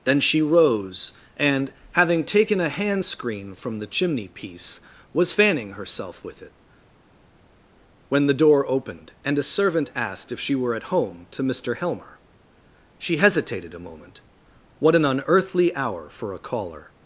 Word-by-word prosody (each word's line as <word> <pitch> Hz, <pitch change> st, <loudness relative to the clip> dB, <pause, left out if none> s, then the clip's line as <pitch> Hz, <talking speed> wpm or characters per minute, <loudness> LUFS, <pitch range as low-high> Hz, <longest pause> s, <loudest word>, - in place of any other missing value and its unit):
Then 135 Hz, +2 st, +3 dB
she 155 Hz, +3 st, +5 dB
rose, 115 Hz, -, +2 dB, 0.2 s
and, 135 Hz, -2 st, +1 dB, 0.2 s
having 170 Hz, -2 st, +3 dB
taken 210 Hz, +3 st, +3 dB
a 165 Hz, -3 st, 0 dB
hand 195 Hz, +4 st, -1 dB
screen 105 Hz, -, -3 dB
from 110 Hz, +3 st, -8 dB
the 105 Hz, -, -8 dB
chimney 145 Hz, -, -1 dB
piece, 85 Hz, -1 st, -7 dB, 0.3 s
was 175 Hz, +2 st, +4 dB
fanning 165 Hz, -, +3 dB
herself 100 Hz, -1 st, -7 dB
with -, -, -15 dB
it, -, -, -20 dB, 1.6 s
when 140 Hz, +1 st, +3 dB
the 140 Hz, -, +4 dB
door 150 Hz, -1 st, +5 dB
opened, 90 Hz, -12 st, -5 dB
and 145 Hz, +1 st, -1 dB
a 145 Hz, -, +1 dB
servant 165 Hz, -2 st, +1 dB
asked 100 Hz, -1 st, -5 dB
if 120 Hz, -, -7 dB
she 140 Hz, -, +1 dB
were 125 Hz, -3 st, -2 dB
at 110 Hz, -, -7 dB
home 85 Hz, -1 st, -3 dB
to 135 Hz, -, -5 dB
Mister 125 Hz, -2 st, -3 dB
Helmer. -, -, -7 dB, 0.8 s
She 165 Hz, -3 st, -2 dB
hesitated 155 Hz, -, +2 dB
a 85 Hz, -, -13 dB
moment: 80 Hz, -3 st, -18 dB, 0.6 s
what 160 Hz, +2 st, +5 dB
an 155 Hz, -3 st, +4 dB
unearthly 175 Hz, +6 st, +2 dB
hour -, -, -5 dB
for -, -, -9 dB
a -, -, -12 dB
caller! -, -, -8 dB
140 Hz, 160 wpm, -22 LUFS, 105-170 Hz, 1.6 s, she